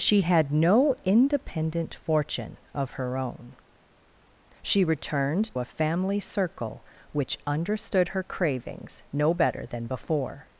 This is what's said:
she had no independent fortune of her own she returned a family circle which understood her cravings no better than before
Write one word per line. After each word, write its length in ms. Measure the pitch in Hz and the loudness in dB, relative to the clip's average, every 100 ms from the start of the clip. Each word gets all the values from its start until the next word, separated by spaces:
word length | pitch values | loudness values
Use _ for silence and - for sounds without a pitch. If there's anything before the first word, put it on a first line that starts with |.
she 200 | - 208 | 4 2
had 300 | 170 170 143 | 4 4 4
no 440 | 147 165 214 294 - | 4 6 6 4 2
independent 880 | 190 214 269 285 - 160 160 165 - | 2 4 4 2 -2 -2 -2 -2 -6
fortune 640 | - - 156 147 - 110 - _ | -8 0 0 0 -6 -8 -12 _
of 240 | - 135 - | -6 -4 -4
her 200 | 127 131 | -4 -2
own 360 | 127 - 120 131 _ _ _ _ _ _ _ _ _ - | -4 -8 -16 -20 _ _ _ _ _ _ _ _ _ -14
she 200 | - 202 | -2 2
returned 720 | 165 156 - 143 139 170 220 127 | 2 0 0 0 0 0 -2 -4
a 60 | |
family 560 | 123 - 156 170 190 202 | -8 -2 -2 0 0 -2
circle 680 | - - 180 - 110 117 - - - | -2 -2 -2 -4 -8 -8 -16 -20 -6
which 280 | 147 135 - - | -2 -2 -4 -2
understood 640 | 147 170 208 - 214 208 | -2 -2 -4 0 0 2
her 120 | 190 | -2
cravings 800 | - - 165 131 - - - - - | -6 -2 0 0 -6 -12 -12 -14 -6
no 220 | 147 151 | 0 0
better 320 | 170 139 - 123 | 2 0 0 -8
than 200 | 120 117 | -8 -6
before 640 | 131 - 156 123 143 - | -8 -2 -2 -2 -8 -18